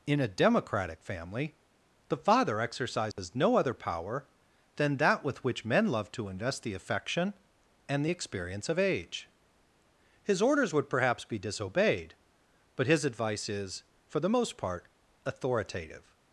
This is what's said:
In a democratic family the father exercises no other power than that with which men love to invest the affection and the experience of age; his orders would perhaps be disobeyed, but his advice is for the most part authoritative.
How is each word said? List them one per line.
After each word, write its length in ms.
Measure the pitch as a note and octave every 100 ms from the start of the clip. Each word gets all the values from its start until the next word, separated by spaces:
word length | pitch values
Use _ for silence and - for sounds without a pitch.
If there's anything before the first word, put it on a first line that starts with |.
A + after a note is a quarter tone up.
| -
In 120 | D3
a 80 | A#2+
democratic 760 | F#2 F#3 A#3 - G#2+ F2+ D#2+
family 560 | - F2+ E2+ A2 D3+ _ _ _ _ _ _
the 80 | C#3+
father 420 | - A#3+ F#3+ G#2+
exercises 760 | A#2 - B2 B2 A2 - F2
no 200 | B2 F#3
other 180 | A#3+ D3+
power 560 | A2 - E2+ F2+ C3 - _ _ _ _
than 220 | - D3 C3+
that 260 | D#3+ G#3+
with 200 | C#3+ -
which 200 | B2+ A#2
men 240 | G#2+ D#3 A3
love 240 | A2+ G2+
to 160 | - G2+
invest 360 | F#2 A#2 -
the 100 | A#2
affection 600 | F#2+ - G2+ - - F#3 - _ _ _ _ -
and 160 | C#3+
the 80 | D3+
experience 600 | F3 - G#2 F2 G2 -
of 100 | D#3+
age; 500 | G3 B2+ E2 - - _ _ _ _ _ _ _ _ _
his 180 | - F3+
orders 320 | A#3 D4 A3
would 160 | D3+ -
perhaps 360 | C3+ B2+ A#2
be 120 | - A2
disobeyed, 760 | G#2+ - G2 E3 G#3+ G#2+ D#2+ - _ _ _ _ _ -
but 100 | B2+
his 160 | D#3+
advice 460 | C#3+ A2+ A2 G#2+ -
is 340 | G2+ G2 - _ _ _
for 140 | D#3
the 80 | F3
most 280 | B3 A#3 -
part 300 | F#2+ F2 - _ _ _
authoritative. 920 | C3+ - C3 A#2+ G2+ F#2+ D#2+ - _ _ _